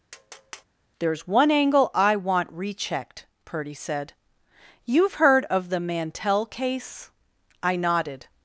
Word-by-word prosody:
"There's 165 0 -3
one 260 +10 +5
angle 280 -3 +4
I 205 +3 +4
want 185 -3 -1
rechecked," 195 +3 -6 0.2
Purdy 150 -2 -8
said. 145 0 -7 0.7
"You've 340 +11 +3
heard 270 -4 +6
of 185 -1 -1
the 180 -1 -2
Mantell 175 +5 -2
case?" 255 +2 -6 0.5
I 180 0 +1
nodded. 170 -7 -2
190 Hz, 115 wpm, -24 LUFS, 170-255 Hz, 0.7 s, heard